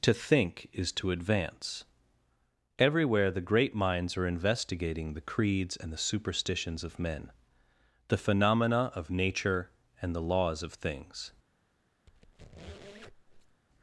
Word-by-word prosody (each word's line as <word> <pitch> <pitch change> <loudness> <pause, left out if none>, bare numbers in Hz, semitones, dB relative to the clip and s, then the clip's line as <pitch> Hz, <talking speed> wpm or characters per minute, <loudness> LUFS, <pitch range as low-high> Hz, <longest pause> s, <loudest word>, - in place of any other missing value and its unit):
To - - +6
think 125 - +2
is 90 -2 -2
to 95 - -1
advance. 95 +3 -2 0.9
Everywhere 130 -8 +5
the 95 0 -4
great 110 +8 +3
minds 90 -3 0
are 90 - -1
investigating 85 -4 -2
the 80 - -12
creeds 95 -4 0
and 85 - -10
the 80 - -10
superstitions 85 +1 -2
of 80 - -12
men 80 -5 -6 0.7
the - - +2
phenomena 115 +4 +3
of 90 -2 -8
nature, 95 0 0 0.3
and 85 -2 -4
the 85 - -3
laws 85 -1 0
of - - -9
things. - - -8
95 Hz, 115 wpm, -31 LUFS, 85-105 Hz, 0.9 s, To